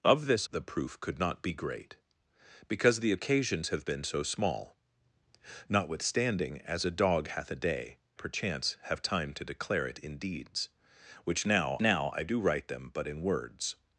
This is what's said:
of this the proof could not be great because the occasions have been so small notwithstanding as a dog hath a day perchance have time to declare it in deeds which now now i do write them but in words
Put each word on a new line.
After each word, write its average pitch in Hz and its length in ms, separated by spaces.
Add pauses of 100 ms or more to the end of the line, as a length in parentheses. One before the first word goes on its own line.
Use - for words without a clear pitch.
of 143 220
this 123 260
the - 100
proof - 400
could 71 180
not 87 220
be 87 120
great 69 440 (720)
because 110 320
the 110 120
occasions 123 580
have 78 140
been 71 180
so 73 200
small 73 540 (920)
notwithstanding 87 920
as 85 240
a 90 60
dog 85 380
hath - 220
a 76 40
day 67 420 (160)
perchance - 680
have - 180
time 78 320
to - 100
declare 71 440
it - 120
in 73 220
deeds 85 500 (540)
which 85 240
now 80 340
now 82 340
i 82 100
do 113 160
write 78 260
them 64 260
but 73 140
in 76 140
words 62 560 (220)